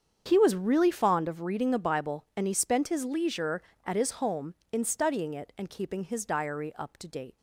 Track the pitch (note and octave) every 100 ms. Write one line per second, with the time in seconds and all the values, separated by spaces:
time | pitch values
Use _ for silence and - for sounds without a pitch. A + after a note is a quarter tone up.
0 | _ _ - F#4 G#4 F#3 G3 D4 F4 -
1 | G#3 F3 D#3+ E3 E3+ G#3 B3+ B3 E3+ D3+
2 | D3 D3 _ - F#3+ G3 - B3 C#4+ E4
3 | B3+ D#4 E4+ - D#3 E3+ _ _ - F#3
4 | B3 - A#3+ D#3+ D3 - _ A3+ A#3 -
5 | D#4 C4 D#3 C#3+ - - F#3 - F#3+ G3
6 | F3 A#3 G3+ D3+ D3+ D3 D3+ - D3 _
7 | E3+ D3 B2+ _